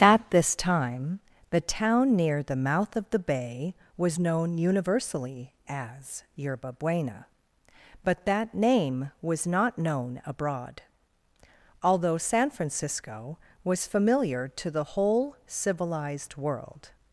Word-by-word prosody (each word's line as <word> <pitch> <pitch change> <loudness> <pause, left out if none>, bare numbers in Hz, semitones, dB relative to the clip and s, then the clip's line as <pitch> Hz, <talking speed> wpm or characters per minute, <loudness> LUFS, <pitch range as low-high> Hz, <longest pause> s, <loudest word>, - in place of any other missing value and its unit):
At 215 +2 +9
this 175 -3 +6
time, 160 -1 0 0.3
the 170 -1 +4
town 230 - +4
near 155 -5 +2
the 140 -1 -4
mouth 160 - +1
of 220 -3 -2
the 225 - +3
bay 140 - -4 0.2
was 175 -1 +1
known 170 -1 +1
universally 175 - 0 0.2
as 135 -1 -9
Yerba 130 -3 -6
Buena; 155 +1 -3 0.8
but 180 -1 +1
that 215 +3 0
name 155 - +3
was 165 0 -1
not 195 +6 +2
known 135 -6 -2
abroad, 145 -3 -6 1.0
although 175 -2 +4
San 230 - +3
Francisco 150 - -5 0.3
was 185 0 +1
familiar 205 - +2
to 170 +6 -6
the 150 +1 -3
whole 225 +8 +2
civilized 160 -8 -3
world. 140 -3 -6
165 Hz, 120 wpm, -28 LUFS, 140-195 Hz, 1.0 s, At